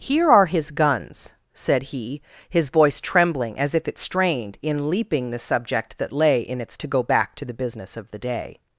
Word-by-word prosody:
"Here 305 +3 +3
are 200 -4 +8
his 165 -2 -1
guns," 150 -2 +1 0.2
said 130 - +2
he, 135 +1 -9 0.3
his 165 -7 +1
voice 150 -2 +5
trembling 150 - +1
as 140 +3 +1
if 165 - -1
it - - -4
strained 155 - +1
in 150 -1 -2
leaping 155 - -2
the 120 - -6
subject 115 -1 -2
that - - -5
lay 145 -3 +3
in 125 +2 -7
its 120 - -4
to 150 - -5
go 130 -3 0
back - - 0
to 145 - -6
the 120 - -9
business 115 -5 -5
of 110 -1 -12
the 105 - -12
day. 125 0 -7
140 Hz, 205 wpm, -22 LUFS, 120-160 Hz, 0.3 s, are